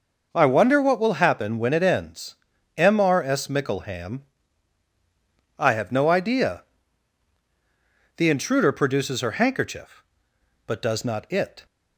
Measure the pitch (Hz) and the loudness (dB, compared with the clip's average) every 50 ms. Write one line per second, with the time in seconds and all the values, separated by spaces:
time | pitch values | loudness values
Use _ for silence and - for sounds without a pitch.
0 | _ _ _ _ _ _ _ 165 160 131 127 156 208 254 294 294 269 269 254 196 | _ _ _ _ _ _ _ 4 4 6 6 6 4 6 4 2 2 2 0 0
1 | 220 226 185 139 180 156 127 - 107 104 113 110 113 123 147 165 185 185 151 104 | 0 -2 2 2 2 2 2 0 -2 -4 -2 -2 -2 0 0 2 2 2 0 0
2 | 85 80 - - - - - _ _ _ _ _ _ _ _ - 160 196 214 214 | -4 -8 -16 -16 -18 -18 -18 _ _ _ _ _ _ _ _ 2 2 4 4 4
3 | 202 185 180 180 135 135 135 135 - - 139 143 139 - 107 90 - 104 92 85 | 2 2 2 0 0 -2 -4 -4 -4 -4 -4 -4 -2 -2 -6 -6 -6 -10 -10 -10
4 | 87 90 117 135 - _ _ _ _ _ _ _ _ _ _ _ _ _ _ _ | -10 -10 -10 -12 -14 _ _ _ _ _ _ _ _ _ _ _ _ _ _ _
5 | _ _ _ _ _ _ _ _ _ _ _ - 151 135 113 110 104 - 120 131 | _ _ _ _ _ _ _ _ _ _ _ 0 0 0 2 0 -4 -2 0 0
6 | 143 160 175 185 175 220 247 262 202 107 87 - _ _ _ _ _ _ _ _ | 2 2 2 0 0 -2 -2 -2 -2 -4 -4 -8 _ _ _ _ _ _ _ _
7 | _ _ _ _ _ _ _ _ _ _ _ _ _ _ _ _ _ _ _ _ | _ _ _ _ _ _ _ _ _ _ _ _ _ _ _ _ _ _ _ _
8 | _ _ _ - 170 165 151 127 - - 262 277 214 147 135 - 147 131 135 139 | _ _ _ 0 0 2 2 0 -2 -2 0 2 2 2 2 2 -2 0 0 -2
9 | 135 - 131 113 123 113 101 - 233 262 262 - 117 - - - - _ - - | -2 -4 -6 -4 -4 -4 -2 0 0 0 0 -2 -6 -6 -8 -14 -16 _ -20 -20
10 | _ _ _ _ _ _ _ _ _ _ _ _ _ - 117 - - 117 113 110 | _ _ _ _ _ _ _ _ _ _ _ _ _ -8 -8 -4 -2 -4 -4 -2
11 | - 127 110 107 - _ 175 196 - - _ - - _ _ _ _ _ _ | -4 -6 -6 -6 -8 _ -4 -4 -4 -4 _ -20 -20 _ _ _ _ _ _